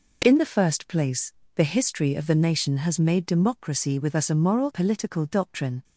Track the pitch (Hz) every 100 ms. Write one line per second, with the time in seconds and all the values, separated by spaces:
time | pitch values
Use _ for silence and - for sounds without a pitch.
0 | _ _ 240 285 311 - 175 - - 165
1 | 139 127 - _ - - 151 190 - -
2 | 143 147 151 156 165 160 - 139 165 165
3 | 160 180 170 170 202 247 - 143 143 139
4 | 147 160 - 156 170 226 277 220 185 220
5 | - 165 151 208 185 - 135 127 _